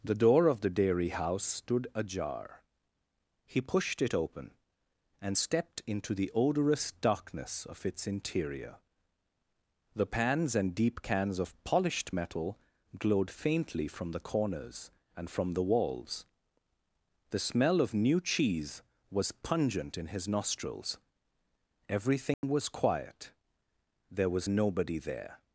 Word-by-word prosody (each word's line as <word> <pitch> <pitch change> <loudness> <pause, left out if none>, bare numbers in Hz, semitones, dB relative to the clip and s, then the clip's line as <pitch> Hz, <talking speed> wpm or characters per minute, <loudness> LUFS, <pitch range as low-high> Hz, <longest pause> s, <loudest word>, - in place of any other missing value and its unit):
The 105 - +1
door 115 +10 +8
of 135 -10 +3
the 100 - +2
dairy 90 -2 +2
house 90 +3 -2
stood 120 +5 -1
ajar. 100 -4 -5 0.8
He - - 0
pushed - - 0
it - - +2
open, - - -4 0.7
and 100 -1 -1
stepped 165 - +1
into 105 -1 -3
the 95 -1 -1
odorous 145 +4 +3
darkness - - -2
of - - -14
its - - -4
interior. 75 -8 -4 1.2
The - - +1
pans 130 +4 +1
and 95 -4 +2
deep 115 +5 +1
cans 95 -1 0
of 85 -2 -4
polished 175 - +2
metal 85 -2 -4 0.4
glowed 100 -3 +2
faintly 155 - -1
from 85 +3 -7
the 85 - -5
corners 105 +1 -3 0.2
and 85 +1 -9
from 90 -1 -1
the 90 +1 +1
walls. - - 0 1.0
The - - -1
smell 155 +8 +4
of - - 0
new 130 - +4
cheese 80 - 0 0.3
was - - 0
pungent 120 - -1
in 85 -2 -6
his 95 +3 -6
nostrils. 105 -1 -2 0.9
Everything 135 +7 0
was 145 0 +1
quiet. - - -1 0.8
There 95 -2 +1
was 90 +1 -1
nobody 100 -5 +1
there. 75 - -8
100 Hz, 130 wpm, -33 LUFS, 90-130 Hz, 1.2 s, door